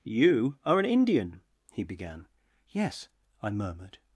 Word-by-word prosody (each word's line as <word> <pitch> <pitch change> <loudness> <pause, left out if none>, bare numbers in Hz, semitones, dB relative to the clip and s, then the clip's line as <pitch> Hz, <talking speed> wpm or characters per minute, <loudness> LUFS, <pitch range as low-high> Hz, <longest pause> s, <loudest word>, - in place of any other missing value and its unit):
"You 235 - +3
are 190 - +5
an 195 - +2
Indian?" 205 - +2 0.3
he - - -5
began. 80 -2 -12 0.4
"Yes," - - -4 0.3
I 105 - -4
murmured. 95 -2 -8
105 Hz, 130 wpm, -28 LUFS, -, 0.4 s, are